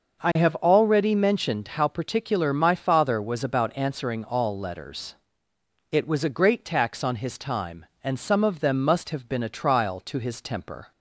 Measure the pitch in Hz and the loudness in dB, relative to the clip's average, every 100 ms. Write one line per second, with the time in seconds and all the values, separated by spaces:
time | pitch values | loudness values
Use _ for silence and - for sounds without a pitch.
0 | _ _ 170 165 165 151 170 196 220 214 | _ _ -2 4 2 4 6 6 8 4
1 | 208 208 202 202 - 107 104 - 151 - | 4 2 2 2 0 -4 -4 -2 -2 -2
2 | 156 226 226 196 151 139 165 180 - 160 | -4 -4 -2 0 0 2 2 2 2 4
3 | 139 113 104 120 127 127 113 - 135 135 | 4 0 -2 -4 -2 0 0 -2 -4 -4
4 | 127 113 107 123 113 98 92 85 69 73 | -4 -6 -4 -2 -2 -4 -8 -8 -12 -12
5 | - - _ _ _ _ _ _ _ 151 | -14 -18 _ _ _ _ _ _ _ -2
6 | 143 151 151 127 190 233 - 160 117 - | 0 -2 -2 2 2 2 -2 0 0 -2
7 | 131 117 127 - 143 117 85 85 - _ | -4 -2 -6 -8 -6 -4 -4 -10 -18 _
8 | 135 135 - 202 214 160 147 135 139 170 | -6 -6 0 0 0 0 -2 0 2 0
9 | - 147 120 127 113 - 151 131 104 92 | -2 -10 -6 -4 -4 -4 0 2 0 -4
10 | - 135 120 - - 104 - 65 - _ | -8 -6 -6 -8 -8 -8 -8 -16 -16 _